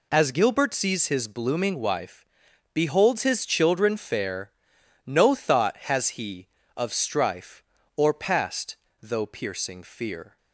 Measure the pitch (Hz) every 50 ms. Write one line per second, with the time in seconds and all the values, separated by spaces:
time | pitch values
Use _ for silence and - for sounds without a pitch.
0 | _ _ 151 156 160 139 123 147 202 247 226 277 285 - - - - 190 190 175
1 | - - 143 131 117 107 101 120 117 123 147 170 190 196 185 139 110 104 95 87
2 | 87 - - _ _ _ _ _ _ _ _ _ _ _ _ 151 170 147 131 190
3 | 202 233 262 214 - 269 254 - - - - - 160 165 180 170 202 208 214 214
4 | - - 123 107 98 95 92 92 98 _ _ _ _ _ _ _ _ _ _ _
5 | _ 127 135 156 196 262 277 - - - 147 123 110 101 - - - - 139 131
6 | 120 - - - 113 104 95 90 95 _ _ _ _ _ _ - 123 113 - -
7 | - - - 147 135 104 90 90 - - - - _ _ _ _ _ _ _ -
8 | 147 151 151 _ - - 185 156 104 92 - - - - - _ _ _ _ _
9 | - 107 117 113 107 101 - - - 104 92 - - - 90 92 90 - - -
10 | 117 110 90 82 80 98 _ _ _ _